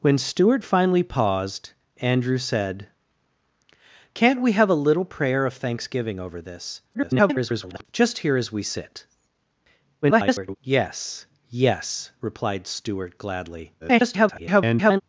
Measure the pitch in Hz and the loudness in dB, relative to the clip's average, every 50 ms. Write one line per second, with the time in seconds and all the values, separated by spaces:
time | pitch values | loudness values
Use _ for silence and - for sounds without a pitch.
0 | - 147 139 135 - - - - 180 214 262 247 - - - 180 185 185 180 180 | 4 2 2 2 0 -4 0 4 4 4 4 2 0 0 2 2 4 4 2 2
1 | 175 180 - 135 113 101 95 95 95 98 - - - - _ _ _ _ _ _ | 0 0 0 0 2 2 0 0 -4 -6 -8 -12 -16 -18 _ _ _ _ _ _
2 | - 123 127 127 120 127 131 127 127 - 131 110 101 95 95 98 101 _ _ _ | -2 0 0 0 0 -2 -4 -4 -2 -2 -2 -2 -2 -4 -6 -10 -14 _ _ _
3 | _ _ _ _ _ _ _ _ _ _ _ _ _ _ _ _ _ _ - - | _ _ _ _ _ _ _ _ _ _ _ _ _ _ _ _ _ _ -20 -20
4 | _ _ _ - 226 240 277 247 247 247 196 202 220 190 180 151 143 147 151 175 | _ _ _ 2 2 2 4 4 2 2 4 4 4 4 4 2 4 2 2 2
5 | 185 - - - 151 131 127 135 135 127 123 - - 123 117 117 - - - 127 | 0 -6 -4 -2 0 0 2 2 0 -2 -2 -4 -6 -6 -4 -6 -8 -6 -6 -4
6 | 117 110 101 92 92 92 82 87 85 92 87 85 - - - - _ _ _ 220 | -4 -4 -6 -6 -8 -10 -10 -12 -14 -14 -16 -14 -14 -14 -14 -16 _ _ _ -6
7 | 285 - 131 127 208 185 285 185 120 - 120 107 - - - - - _ - - | -4 -2 2 4 4 4 2 -2 -2 -2 -4 -4 -4 -10 -16 -16 -18 _ 2 2
8 | 240 233 - - - 151 135 127 113 - 110 104 101 - - 104 - - _ - | 2 2 2 -2 0 0 0 0 0 -2 -4 -6 -6 -4 -8 -8 -10 -12 _ -20
9 | _ _ _ _ _ _ _ _ _ _ _ _ _ _ _ _ _ _ _ _ | _ _ _ _ _ _ _ _ _ _ _ _ _ _ _ _ _ _ _ _
10 | - 143 214 226 202 226 233 196 - - - _ _ 127 135 131 104 - - - | 2 4 4 4 4 2 0 -2 -4 -10 -12 _ _ 0 0 0 0 -2 -8 -12
11 | - - - - - _ _ _ _ _ 117 123 127 123 101 82 - - - - | -12 -12 -14 -16 -18 _ _ _ _ _ -2 0 2 2 2 0 -6 -10 -10 -10
12 | - - _ _ - 110 - - 123 107 101 95 90 - - - _ 117 101 95 | -12 -16 _ _ -10 -10 -8 -6 -6 -6 -6 -6 -8 -10 -12 -10 _ -8 -6 -6
13 | 92 87 _ _ - 101 92 90 87 85 82 82 82 - _ _ - - 247 226 | -8 -10 _ _ -10 -8 -8 -8 -8 -10 -14 -16 -16 -18 _ _ 2 2 4 4
14 | 247 233 - 185 220 202 - - - - 190 202 180 117 117 117 190 220 196 196 | 4 2 2 2 2 2 2 -6 -4 2 2 2 4 4 2 4 4 4 2 4
15 | _ | _